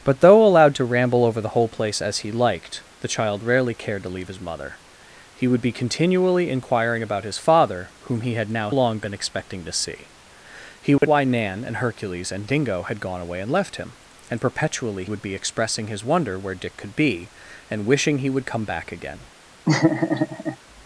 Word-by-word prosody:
But 135 0 +1
though 200 +6 +11
allowed 160 -8 +8
to 135 - 0
ramble 120 0 +3
over 115 -1 0
the 110 0 -6
whole 115 -2 +3
place 110 -2 -3
as 105 0 -1
he 105 - -8
liked, 115 -6 -1 0.2
the - - -5
child 105 -2 -2
rarely 120 0 +2
cared 100 -3 -7
to - - -8
leave 90 +1 -10
his 95 -1 -13
mother; 85 -3 -11 0.6
he 130 - -1
would 125 -1 +2
be 125 - 0
continually 175 +9 +2
inquiring 115 -3 0
about 105 -3 -4
his 105 -3 -5
father, 155 - +3
whom 120 -4 -3
he 120 0 -3
had 110 -2 -3
now 110 -2 -3
long 120 -4 +1
been 105 -1 -7
expecting - - -7
to - - -11
see: - - -3 0.7
he 145 - +3
would 145 +1 +4
why 145 -2 +5
Nan 115 -4 -1
and 115 -4 -7
Hercules 105 -7 -5
and 95 +3 -8
Dingo 135 -9 -1
had 110 +2 -7
gone 90 -1 -7
away 90 +1 -8
and 95 - -7
left - - -1
him; - - -11 0.4
and - - -5
perpetually 110 -11 -3
would 105 0 -8
be 100 -2 -7
expressing 110 +2 -2
his 110 -1 -8
wonder 150 - 0
where 95 0 -7
Dick 90 - -11
could 105 -1 -14
be, 125 - 0 0.4
and 105 -1 -6
wishing 140 +2 +3
he 135 0 -1
would 135 -1 -2
come 110 -2 -4
back - - -7
again. - - -12
115 Hz, 200 wpm, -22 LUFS, 100-130 Hz, 0.7 s, though